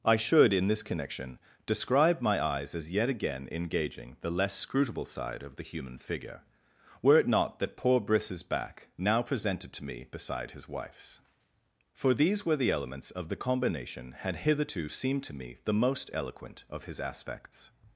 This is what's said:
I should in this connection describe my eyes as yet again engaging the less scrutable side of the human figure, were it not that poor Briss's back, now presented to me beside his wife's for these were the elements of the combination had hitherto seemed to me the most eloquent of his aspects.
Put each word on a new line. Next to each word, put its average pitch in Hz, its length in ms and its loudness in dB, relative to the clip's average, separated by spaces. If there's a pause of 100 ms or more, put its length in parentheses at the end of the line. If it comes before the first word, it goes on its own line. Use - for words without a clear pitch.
I 113 120 6
should 123 360 8
in 92 160 4
this 107 140 2
connection 67 560 -6 (300)
describe 147 540 4
my 101 220 2
eyes 71 300 -2
as 80 160 -4
yet 101 180 2
again 71 440 -2
engaging 78 720 -4
the 85 100 -2
less 92 340 0
scrutable 104 420 -2
side 60 360 -6
of 69 140 -12
the 85 60 -10
human 67 360 -8
figure, 62 420 -8 (640)
were 143 160 8
it 151 80 2
not 98 320 2
that - 180 -4
poor 127 240 4
Briss's 104 400 0
back, - 460 -6 (100)
now 104 240 2
presented 107 520 -2
to - 100 -8
me 65 260 -8
beside 62 420 -6
his 71 160 -14
wife's - 520 -8 (760)
for 131 220 2
these 180 280 2
were 160 120 2
the 131 160 2
elements 67 400 -4
of 87 180 -6
the 98 60 -2
combination 85 840 -2
had 90 200 -4
hitherto 139 520 -2
seemed 135 340 -2
to - 120 -10
me 64 300 -10
the 107 80 2
most 123 400 0
eloquent - 540 -8
of - 180 -10
his 76 140 -8
aspects. - 720 -8 (260)